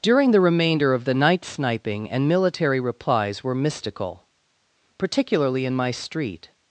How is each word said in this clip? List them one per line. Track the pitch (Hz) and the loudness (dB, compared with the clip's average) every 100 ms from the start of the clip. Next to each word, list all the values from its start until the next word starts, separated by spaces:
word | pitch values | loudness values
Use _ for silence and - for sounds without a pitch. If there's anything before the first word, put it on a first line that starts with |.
During | 196 254 269 | 4 4 6
the | 208 | 6
remainder | 180 170 165 160 143 | 4 4 2 2 2
of | 127 | 2
the | 127 | 0
night | 131 147 180 | 2 4 2
sniping | - - 131 113 113 104 107 | -2 -4 -2 -2 -4 -6 -4
and | 127 143 | -2 0
military | 180 185 - 156 131 | 2 0 0 0 0
replies | 123 - - 120 104 101 | -2 -6 0 0 0 -4
were | 131 | -4
mystical, | 127 147 - 107 - 95 85 _ _ _ _ _ _ _ - | -2 -2 -4 -12 -8 -10 -10 _ _ _ _ _ _ _ -8
particularly | 190 - 262 180 139 131 | -4 -2 0 0 0 -2
in | 131 | -2
my | 127 127 | -2 -2
street. | 123 - 160 127 85 - _ _ | -6 -8 -8 -8 -10 -18 _ _